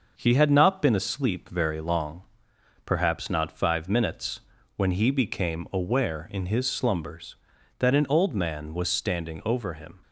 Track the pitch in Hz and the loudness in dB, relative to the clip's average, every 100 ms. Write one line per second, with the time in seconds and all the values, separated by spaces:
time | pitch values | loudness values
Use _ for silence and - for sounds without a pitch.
0 | _ - 120 123 151 143 170 185 139 104 | _ -2 2 4 6 6 6 4 2 2
1 | - - 131 87 - 87 80 78 80 85 | 0 -2 -2 -2 -4 -2 0 -2 0 0
2 | 76 85 - _ _ _ _ _ - 87 | -2 -8 -18 _ _ _ _ _ -2 0
3 | 85 82 - 85 78 - 87 82 85 113 | 2 0 -2 -2 -2 0 0 0 0 0
4 | 95 - - - _ _ _ - 95 92 | 0 -4 -10 -12 _ _ _ -2 0 2
5 | 117 139 110 - 87 82 82 95 90 127 | 2 2 -2 -2 -2 -2 -4 -4 0 0
6 | 104 78 80 98 90 113 127 - 123 92 | 0 -4 -6 -4 -2 -2 -2 -2 0 0
7 | 73 82 - - _ _ _ _ 127 143 | -2 -12 -18 -20 _ _ _ _ 2 2
8 | 151 151 185 113 85 76 76 82 87 - | 2 2 2 0 -2 -4 -6 -4 -2 -2
9 | - 87 80 80 - 123 104 78 82 95 | -2 -2 -4 -6 -2 -2 -4 -8 -14 -18
10 | _ | _